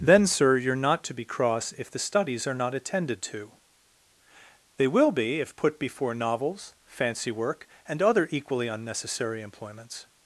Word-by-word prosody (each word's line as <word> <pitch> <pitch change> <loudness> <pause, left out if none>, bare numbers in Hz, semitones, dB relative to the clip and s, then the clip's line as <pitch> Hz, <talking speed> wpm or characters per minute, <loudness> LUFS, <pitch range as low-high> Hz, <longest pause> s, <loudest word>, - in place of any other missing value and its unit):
"Then, 195 +6 +9
sir, 140 -8 +6
you're 130 0 0
not 145 +5 +2
to - - -6
be 120 - -9
cross 115 -3 -1
if - - -11
the - - -7
studies 135 - 0
are 135 - -2
not 125 0 -2
attended 135 - -3
to." 105 0 -8 1.3
"They 135 - +4
will 295 - +6
be 145 - 0
if - - -5
put 155 -1 0
before 130 -3 -4
novels, 120 - -3
fancy 120 +1 -2
work, 115 +7 -4 0.2
and 155 +2 -4
other 210 -5 +5
equally 135 -5 -2
unnecessary 110 0 -5
employments." 105 +3 -14
130 Hz, 165 wpm, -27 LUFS, 115-155 Hz, 1.3 s, Then